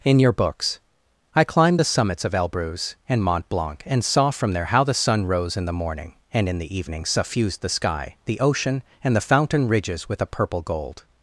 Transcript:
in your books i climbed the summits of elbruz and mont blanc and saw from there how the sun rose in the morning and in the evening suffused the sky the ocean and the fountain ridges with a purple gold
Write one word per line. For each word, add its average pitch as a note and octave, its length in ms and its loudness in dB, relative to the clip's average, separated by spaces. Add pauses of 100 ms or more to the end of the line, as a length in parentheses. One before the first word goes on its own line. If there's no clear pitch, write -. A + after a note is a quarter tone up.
in C3+ 140 6
your C3 160 6
books - 460 -2 (560)
i D#3+ 80 6
climbed E3+ 340 4
the E3 80 2
summits G#2 400 0
of F#2+ 100 -2
elbruz F2 640 -4 (140)
and B2+ 120 2
mont F2 280 0
blanc D#2 360 -4
and C3 200 0
saw C#3+ 260 2
from A2+ 220 -2
there E2+ 140 -2
how B2 180 2
the C#3 80 0
sun A2 320 0
rose F2 320 0
in F#2 80 -2
the E2+ 80 -2
morning E2 420 -6 (180)
and G#2 140 2
in F2+ 100 -2
the E2+ 160 -6
evening E2 300 -6
suffused G#2 580 -2
the F#2+ 60 -6
sky D#2 480 -4 (100)
the G#2+ 140 -4
ocean C3+ 420 0 (220)
and C3 100 2
the G#2+ 60 4
fountain C#3+ 480 2
ridges G2+ 400 -2
with - 140 -6
a A#2+ 40 0
purple F2+ 360 -4
gold D2+ 420 -6 (200)